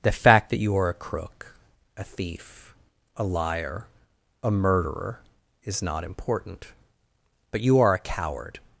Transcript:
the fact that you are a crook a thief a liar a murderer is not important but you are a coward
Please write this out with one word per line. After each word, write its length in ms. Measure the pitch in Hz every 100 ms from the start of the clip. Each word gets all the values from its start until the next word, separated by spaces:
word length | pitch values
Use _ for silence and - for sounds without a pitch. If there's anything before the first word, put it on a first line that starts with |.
the 80 | 110
fact 380 | - 120 110 -
that 80 | -
you 180 | 104 98
are 120 | 90
a 60 |
crook 600 | - - 80 82 _ - - _ _ _
a 80 | -
thief 720 | 98 - 90 82 - - - - _ _ _ -
a 60 |
liar 640 | 101 87 82 82 73 85 - _ _ _ _ _
a 80 | 117
murderer 720 | 104 95 92 82 - 92 - - _ _ _
is 200 | - 104
not 200 | 90 78
important 680 | 85 95 - 110 - 90 - - _ _ _ _ _ _ _
but 100 | 113
you 180 | 123 131
are 140 | 110
a 60 | 92
coward 600 | - - 82 64 85 - - _